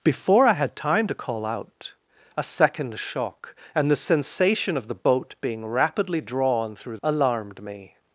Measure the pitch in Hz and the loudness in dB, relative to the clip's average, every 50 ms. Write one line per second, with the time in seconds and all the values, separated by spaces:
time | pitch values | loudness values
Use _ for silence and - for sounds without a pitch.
0 | _ 160 131 - - - 190 226 269 247 196 147 147 120 _ - - 147 160 208 | _ 2 0 2 2 4 6 6 6 6 4 2 0 -2 _ -6 -2 0 0 0
1 | 226 185 143 - - - 120 110 107 107 113 104 101 _ _ _ - - _ _ | 0 -2 -4 -6 -6 -6 -6 -4 -4 -4 -4 -4 -6 _ _ _ -18 -18 _ _
2 | _ _ _ _ _ _ _ - 135 - - - 160 147 - - 139 123 107 - | _ _ _ _ _ _ _ -8 -8 -6 2 4 4 4 4 -4 -8 -6 -6 -8
3 | - - - 139 120 98 - _ - - - _ - - _ 160 143 147 147 - | -10 -6 -4 -4 -4 -4 -6 _ -20 -20 -20 _ -20 -4 _ 0 2 2 2 0
4 | - - 175 151 139 - - - 185 190 220 - - 196 165 139 107 110 113 101 | 2 2 2 2 2 -4 0 2 2 2 2 0 -2 -2 -4 -4 -4 -6 -10 0
5 | _ 143 127 131 127 _ - _ - 127 113 110 110 110 117 123 143 165 - - | _ 2 2 2 0 _ -12 _ -4 -4 -4 -4 -6 -4 0 0 0 0 0 -4
6 | 190 185 175 160 117 101 123 131 131 131 123 113 113 110 107 - - 127 113 107 | -4 -2 -4 -4 -4 -4 -2 0 0 2 2 0 -2 -4 -8 -10 -10 -10 -10 -4
7 | - 156 151 151 139 127 120 113 107 101 98 - 104 104 101 101 98 - _ _ | -2 -2 2 2 2 2 2 0 -4 -8 -14 -12 -12 -12 -12 -12 -14 -20 _ _
8 | _ _ | _ _